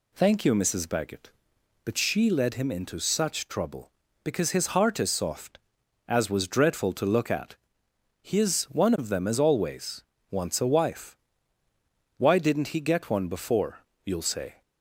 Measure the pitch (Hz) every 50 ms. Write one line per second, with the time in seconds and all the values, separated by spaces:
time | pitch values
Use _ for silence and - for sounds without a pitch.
0 | _ _ _ - 180 202 220 208 - 147 113 104 95 - - 92 85 82 90 80
1 | 76 - - - - - _ _ _ _ _ _ _ _ _ _ _ 117 - -
2 | - - - 208 226 226 190 139 123 123 - 127 131 139 104 90 92 - - 82
3 | - - - - 160 151 - - - _ - 101 87 76 67 65 60 _ _ _
4 | _ _ _ _ _ 156 - - 175 - - 185 165 - - 180 208 226 214 -
5 | 107 - - - 101 82 73 - - - _ - _ _ _ _ _ _ _ _
6 | _ - 120 120 110 98 101 98 92 - - 123 143 165 160 - - 95 90 -
7 | 104 98 104 120 117 - 101 76 62 _ - _ _ _ _ _ _ _ _ _
8 | _ _ _ _ _ - - 202 220 196 156 - - - 131 143 185 226 240 165
9 | 123 104 104 90 90 101 113 123 147 160 151 113 90 73 67 - - - - -
10 | _ _ _ _ _ _ 98 95 90 90 - - 127 123 139 160 165 123 80 -
11 | - - _ _ _ _ _ _ _ _ _ _ _ _ _ _ _ _ _ _
12 | _ _ _ _ 120 143 175 185 151 151 147 147 143 - - 160 143 147 165 175
13 | - - 110 101 95 87 92 - - - 123 107 85 71 - - _ _ _ _
14 | _ 98 92 82 78 - - - 67 65 - _ _ _ _ _